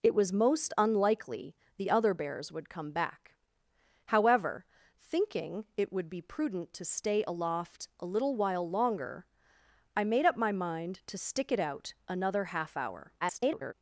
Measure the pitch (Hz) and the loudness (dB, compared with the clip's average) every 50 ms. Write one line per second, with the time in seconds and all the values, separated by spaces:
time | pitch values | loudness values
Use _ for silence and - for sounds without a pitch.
0 | - 226 - 214 202 180 190 202 220 254 311 311 - - - - 214 226 220 202 | 4 4 4 4 2 2 2 4 4 4 4 2 -2 -4 0 2 2 4 4 4
1 | 196 208 220 - - - 120 - - 151 - _ _ _ _ - 196 185 196 226 | 4 4 2 0 -2 -8 -8 -8 -8 -12 -16 _ _ _ _ -6 0 2 2 4
2 | 220 214 185 165 151 143 135 123 151 - 160 160 151 _ - 175 156 151 147 170 | 4 2 2 0 -4 -6 -6 -8 -10 -8 -10 -10 -12 _ -10 -8 -8 -4 -2 -2
3 | 165 - 147 - _ - _ _ _ _ _ _ _ _ _ _ _ _ _ _ | -2 -2 -4 -14 _ -20 _ _ _ _ _ _ _ _ _ _ _ _ _ _
4 | _ - 226 214 208 233 247 233 170 147 - - - _ _ _ _ _ _ _ | _ 2 2 4 6 6 6 4 2 -2 -4 -6 -14 _ _ _ _ _ _ _
5 | _ _ - 339 415 - - 170 160 151 165 202 214 _ _ - 202 - 185 190 | _ _ 0 0 0 2 0 -4 -4 -4 -8 -8 -8 _ _ -2 -2 0 0 -4
6 | 175 160 180 175 165 - - - 302 277 185 180 165 - - - 175 - - - | -4 -4 -8 -10 -10 -8 -4 -2 -2 -2 -2 -4 -6 -6 -10 -10 -8 -8 -8 -4
7 | - 214 208 208 - - 175 170 170 165 165 170 175 - - - - _ _ - | -2 0 2 2 0 0 -2 -2 -2 0 0 -2 -4 -6 -10 -16 -16 _ _ -10
8 | 180 175 190 220 262 285 269 214 202 196 185 180 175 165 175 202 240 247 220 165 | -8 -2 0 0 2 2 2 2 2 2 2 0 -2 0 0 2 2 2 2 0
9 | 127 - 135 165 - _ _ _ _ _ _ _ _ _ _ _ _ _ _ 208 | -4 -8 -8 -12 -14 _ _ _ _ _ _ _ _ _ _ _ _ _ _ 0
10 | 208 214 226 254 311 - - - 233 214 208 190 180 175 165 165 170 180 190 - | 2 2 2 4 4 4 4 4 0 0 0 0 -2 -2 -4 -4 -6 -6 -8 -10
11 | _ - - 185 - - - 262 269 - 262 202 170 147 139 147 - - - _ | _ -14 -12 -10 -10 -6 -4 -4 -2 0 0 0 0 -2 -2 -6 -10 -14 -18 _
12 | _ - 185 185 190 190 190 202 190 165 175 165 160 - - 151 127 110 90 80 | _ -6 -4 -2 0 0 0 0 -2 -2 -2 -4 -4 -4 -4 -4 -4 -4 -6 -8
13 | 69 - _ _ 170 180 - - - - 330 - 135 123 117 _ | -14 -18 _ _ -4 -4 -2 0 0 0 0 -2 -8 -10 -10 _